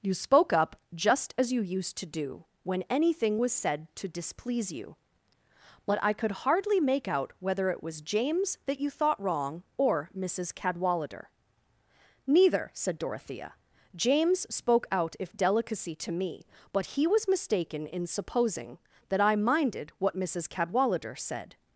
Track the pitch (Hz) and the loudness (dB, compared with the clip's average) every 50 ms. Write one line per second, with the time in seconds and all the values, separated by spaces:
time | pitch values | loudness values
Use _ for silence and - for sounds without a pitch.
0 | - 196 190 - - - 277 294 370 - 185 160 160 - - _ _ _ - 165 | 0 -2 -2 -2 4 6 8 8 8 6 4 2 2 0 -4 _ _ _ -10 0
1 | - 208 254 285 - - - - 254 233 254 240 208 175 180 190 180 - - - | 4 4 4 4 0 -4 0 0 0 2 2 -2 0 0 -2 -4 -4 -6 -8 -8
2 | - 160 - 160 147 135 - - - _ _ _ _ 180 185 185 180 _ 240 294 | -10 -6 -4 -4 -4 -4 -6 -12 -16 _ _ _ _ -2 -2 -2 -2 _ 0 2
3 | 320 339 320 - 226 214 214 214 240 247 - - - 170 151 156 160 - _ - | 2 2 2 2 0 0 2 2 0 0 -2 -2 -2 -2 -2 -2 -6 -16 _ -10
4 | - 180 - 170 170 - - - - 233 240 240 214 190 160 117 - - - _ | -10 -8 -8 -8 -10 -10 -12 -8 -6 -4 -2 -2 -2 -4 -6 -10 -10 -12 -14 _
5 | _ _ _ _ _ _ _ _ _ _ _ _ - - - _ _ - 202 - | _ _ _ _ _ _ _ _ _ _ _ _ -20 -20 -20 _ _ -2 0 2
6 | - 208 214 - 226 208 196 - - 262 311 392 381 403 415 381 311 262 262 - | 2 0 0 0 -2 -4 -4 -2 2 2 2 2 2 2 2 2 4 2 2 0
7 | - 196 160 139 135 - - _ 180 185 190 185 190 190 175 - - 165 160 156 | 0 -2 -2 -2 -2 -4 -8 _ -4 -2 0 0 0 0 -2 -2 -6 -8 -10 -8
8 | 151 - 202 214 240 294 320 359 392 381 - _ _ - 285 - 285 285 - - | -8 -2 0 0 0 2 0 0 0 -2 -4 _ _ -6 -4 -2 -2 -4 -2 0
9 | 302 302 302 - 196 190 165 147 135 139 151 175 - _ _ - 277 247 185 147 | 0 0 2 0 -2 -2 0 0 -2 -4 -4 -8 -14 _ _ 0 2 2 2 0
10 | 151 - - 190 185 175 - - 180 - - - - 185 175 170 180 180 175 170 | -2 -6 -8 -6 -6 -6 -4 -6 -6 -8 -8 -4 -2 -2 -2 0 0 0 0 0
11 | 151 - - - - - _ _ _ _ _ _ _ _ _ _ _ _ _ _ | -2 -6 -10 -14 -16 -18 _ _ _ _ _ _ _ _ _ _ _ _ _ _
12 | _ _ _ _ _ - 285 359 381 359 226 170 - - _ - - 190 165 - | _ _ _ _ _ 4 6 6 8 6 4 2 -2 -6 _ -6 -4 -4 -4 -2
13 | 165 131 107 117 - - 135 104 - 76 - _ _ _ _ _ _ _ - 165 | -4 -4 -4 -6 -8 -10 -10 -10 -10 -14 -16 _ _ _ _ _ _ _ -8 -2
14 | - 240 277 302 320 339 370 - - - - - _ - 240 240 - - 202 185 | 2 2 4 4 4 2 2 0 -2 -8 -10 -4 _ 2 2 2 2 0 -2 -2
15 | 165 165 - - 190 165 - - - 185 202 226 226 - 220 - - 175 156 _ | -2 -2 -4 -8 -10 -10 -2 0 2 2 2 2 0 -2 -6 -6 -6 -10 -8 _
16 | - - 170 175 190 175 143 - - _ - - - _ - 196 196 - - 277 | -6 -4 -2 -2 -2 -4 -6 -10 -16 _ -20 -20 -20 _ -2 -2 -2 -2 0 0
17 | 294 339 403 440 - - 381 359 - - 220 185 165 _ - 147 156 - - 180 | 2 4 4 2 4 2 0 0 0 0 0 0 0 _ -4 -8 -8 -6 -4 -6
18 | 175 170 - - 185 - - 247 240 220 - - 120 107 123 - _ _ _ _ | -6 -4 -4 -6 -6 -2 0 0 0 0 0 -4 -10 -10 -14 -18 _ _ _ _
19 | _ _ 190 190 202 214 214 208 208 226 277 330 311 247 - 113 147 - _ _ | _ _ 0 2 4 4 4 4 4 2 4 4 2 0 -2 -4 -10 -10 _ _
20 | 185 196 - 185 185 175 - 175 165 - - - 170 165 185 247 269 247 190 - | 0 0 0 0 -4 -2 -4 -6 -6 -6 -4 -4 -4 0 2 0 2 2 0 -2
21 | - 110 131 - - - 135 117 90 - - _ _ _ _ | -4 -8 -10 -10 -8 -8 -8 -8 -8 -12 -18 _ _ _ _